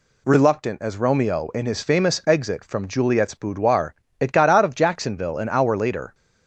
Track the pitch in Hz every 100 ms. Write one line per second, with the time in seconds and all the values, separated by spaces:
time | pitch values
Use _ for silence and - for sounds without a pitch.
0 | _ _ - 139 147 151 117 98 110 101
1 | 123 139 113 85 78 120 120 104 - 160
2 | 185 - - 160 107 90 - 110 95 127
3 | 123 117 104 - 107 95 110 117 78 _
4 | _ _ 135 160 151 190 196 131 165 175
5 | 127 92 90 78 110 120 127 104 113 85
6 | 62 _ _ _